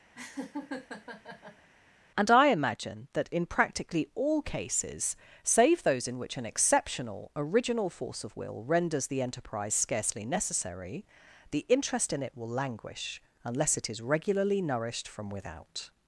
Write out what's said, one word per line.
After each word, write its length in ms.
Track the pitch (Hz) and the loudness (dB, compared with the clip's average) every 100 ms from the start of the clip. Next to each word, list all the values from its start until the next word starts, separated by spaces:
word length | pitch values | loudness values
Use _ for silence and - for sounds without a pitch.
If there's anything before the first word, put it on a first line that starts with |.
| _ 240 247 - - 294 285 262 - 220 - 214 233 - 208 - _ _ _ _ _ - | _ -18 -12 -10 -8 -10 -8 -10 -10 -16 -16 -16 -16 -18 -18 -20 _ _ _ _ _ 0
And 140 | 208 | 8
I 180 | 240 285 | 8 8
imagine 600 | 190 135 104 107 104 135 | 6 2 -2 -8 -10 -4
that, 140 | 156 139 | -2 0
in 160 | 170 175 | 0 0
practically 600 | - - - - 165 - | 2 0 0 -2 -2 -2
all 280 | - 277 311 | 0 2 2
cases 720 | - 143 92 - - 76 - - - - | 0 -4 -2 -4 -4 -6 -6 -6 -16 -8
save 400 | - - 254 339 | 2 6 6 6
those 260 | - 127 123 | 2 2 -2
in 120 | 127 | -6
which 180 | 120 - | -8 -6
an 80 | 110 | -6
exceptional 840 | - - 285 - - 117 98 - - | 0 4 4 2 -8 -6 -8 -8 -6
original 540 | 147 214 247 233 185 | 2 2 2 0 -2
force 340 | - 120 - | -4 -8 -8
of 120 | 107 - | -10 -8
will 280 | 98 104 117 | -8 -8 2
renders 420 | 170 175 151 - | 2 4 -2 -2
the 140 | 135 | -2
enterprise 520 | 127 123 - 107 104 | -2 -6 -8 -6 -2
scarcely 500 | - - 117 - 113 | -2 0 -2 -2 -6
necessary, 840 | 107 185 - - 92 90 90 147 - - - - - | -4 -2 -2 -4 -6 -10 -10 -10 -12 -20 -20 -20 -4
the 160 | 151 - | -4 4
interest 460 | 262 - 240 - | 2 4 -2 -2
in 80 | 147 | -2
it 120 | 127 120 | -4 -8
will 140 | 113 | -4
languish 680 | 120 135 113 - - - - _ _ | -2 -4 -6 -12 -10 -10 -10 _ _
unless 320 | 120 123 151 - | -6 0 2 2
it 140 | - | -2
is 100 | 110 | -8
regularly 600 | 117 156 208 196 202 202 | -2 0 2 2 2 2
nourished 460 | 170 123 117 - - | 0 0 -2 -6 -10
from 220 | - 104 | -10 -8
without. 600 | 101 90 80 - - - _ | -8 -10 -12 -12 -12 -12 _